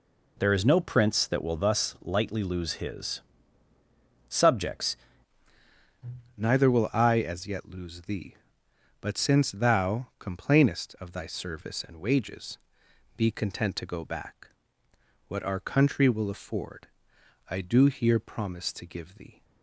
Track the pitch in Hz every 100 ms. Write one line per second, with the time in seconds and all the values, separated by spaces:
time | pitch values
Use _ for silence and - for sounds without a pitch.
0 | _ _ _ - 101 98 104 175 - 127
1 | 107 - - 87 82 80 101 104 - -
2 | - 98 107 110 95 90 82 - 78 50
3 | - - _ _ _ _ _ _ _ _
4 | _ _ _ - 170 120 82 55 - -
5 | _ _ _ _ _ _ _ _ _ _
6 | - - _ - 113 131 135 123 107 107
7 | 117 117 78 87 101 95 - 90 87 87
8 | 85 98 65 _ _ _ _ _ _ _
9 | 104 - - 139 139 101 120 107 92 113
10 | 127 _ - 87 - 147 127 80 - -
11 | 90 87 82 - 90 80 - - - 80
12 | 95 135 - - - - _ _ _ _
13 | _ - 113 - 104 - 107 92 - 82
14 | 80 80 - _ - _ _ _ _ _
15 | _ _ _ 101 95 95 - - 139 -
16 | 135 107 104 98 - 107 - - - _
17 | _ _ _ _ _ 95 90 120 139 -
18 | 117 113 - - 101 87 - - 87 90
19 | 85 98 - _ _ _